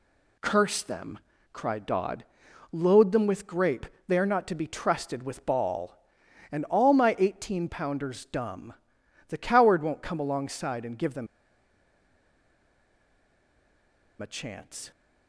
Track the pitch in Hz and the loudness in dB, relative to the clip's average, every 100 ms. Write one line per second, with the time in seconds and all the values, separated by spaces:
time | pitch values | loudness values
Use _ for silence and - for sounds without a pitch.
0 | _ _ _ _ - 208 208 - - 92 | _ _ _ _ 0 2 2 -2 -6 -10
1 | - - _ _ _ - 131 107 98 104 | -10 -14 _ _ _ -6 -4 -4 -2 -2
2 | 90 - - _ - - - 165 180 202 | -2 -8 -12 _ -20 -20 -12 0 6 8
3 | 202 220 208 196 - 170 185 120 - _ | 8 4 2 -2 -4 0 0 0 -8 _
4 | - 180 196 196 - 160 156 - 196 165 | -2 0 2 -2 -4 -8 -6 -2 0 0
5 | - 127 135 - - 131 95 90 90 _ | -2 -8 -8 -8 -2 0 0 -4 -10 _
6 | _ _ _ - - 147 147 190 262 277 | _ _ _ -20 -10 -8 -2 4 6 6
7 | 233 196 196 - - 185 170 - 147 143 | 4 4 0 0 -6 -4 -4 -4 -4 -4
8 | 135 117 - 143 113 95 113 - _ _ | -6 -10 -8 -8 -6 -10 -16 -20 _ _
9 | _ _ _ 160 - 240 233 175 151 143 | _ _ _ -10 2 6 8 6 0 -4
10 | - 165 143 139 139 - 151 120 117 117 | -6 -4 -2 -2 -4 -8 -6 -6 -8 -4
11 | 165 135 120 _ _ _ _ _ _ _ | -4 -4 -12 _ _ _ _ _ _ _
12 | _ _ _ _ _ _ _ _ _ _ | _ _ _ _ _ _ _ _ _ _
13 | _ _ _ _ _ _ _ _ _ _ | _ _ _ _ _ _ _ _ _ _
14 | _ - 208 - 226 - - - - _ | _ -14 -12 -10 -10 -12 -14 -16 -16 _
15 | _ _ | _ _